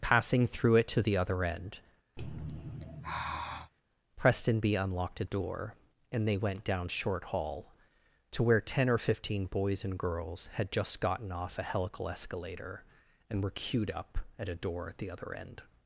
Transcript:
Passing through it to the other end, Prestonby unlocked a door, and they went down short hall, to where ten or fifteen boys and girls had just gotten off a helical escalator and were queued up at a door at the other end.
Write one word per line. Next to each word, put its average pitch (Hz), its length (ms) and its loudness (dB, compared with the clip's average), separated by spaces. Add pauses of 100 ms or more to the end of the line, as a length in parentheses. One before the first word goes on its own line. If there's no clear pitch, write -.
Passing 120 460 6
through 113 280 6
it 113 140 8
to - 120 4
the 101 140 4
other 92 280 2
end, 87 360 -4 (2250)
Prestonby 110 600 4
unlocked 92 440 -2
a 104 60 -2
door, 92 500 -4 (360)
and 110 160 0
they 101 100 2
went 98 260 -2
down 90 240 0
short - 380 -2
hall, 78 480 -4 (580)
to - 100 -2
where 113 180 6
ten 127 280 2
or 120 100 4
fifteen 101 480 0
boys 98 380 0
and 95 140 -2
girls 85 560 -4
had 101 180 -2
just - 280 0
gotten 95 320 -2
off 90 260 -6
a 90 60 -6
helical 92 440 -2
escalator 90 760 -4 (460)
and 101 140 0
were 98 80 0
queued - 400 0
up - 300 -4 (180)
at 104 100 -4
a 87 80 -4
door 87 340 -4
at - 80 -14
the 95 120 -6
other - 240 -8
end. 92 300 -10 (240)